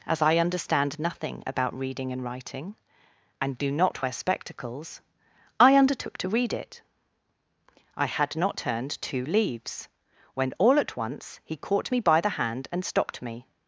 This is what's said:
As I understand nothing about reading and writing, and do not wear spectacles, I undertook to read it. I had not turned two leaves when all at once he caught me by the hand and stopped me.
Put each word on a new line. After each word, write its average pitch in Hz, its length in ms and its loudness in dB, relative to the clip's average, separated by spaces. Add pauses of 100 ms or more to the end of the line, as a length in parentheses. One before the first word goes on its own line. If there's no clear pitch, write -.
As 160 160 0
I 156 160 6
understand 165 600 2
nothing 151 460 -4
about 131 320 -2
reading 131 340 -4
and 127 120 -4
writing, 131 520 -8 (640)
and 135 180 -2
do 139 140 0
not 160 320 2
wear 127 120 -2
spectacles, - 880 -6 (600)
I 269 140 10
undertook - 440 4
to 190 100 -4
read 226 240 0
it. - 280 -8 (1160)
I 139 100 0
had 143 300 -2
not 175 220 0
turned 123 440 -4
two 127 240 -4
leaves 160 640 -2 (460)
when 131 240 0
all 262 200 6
at - 160 -4
once - 480 -6
he 160 140 -8
caught - 360 -2
me 247 100 0
by 165 200 6
the 208 100 0
hand 123 420 -4
and 180 120 -2
stopped - 380 -2
me. 120 240 -8 (220)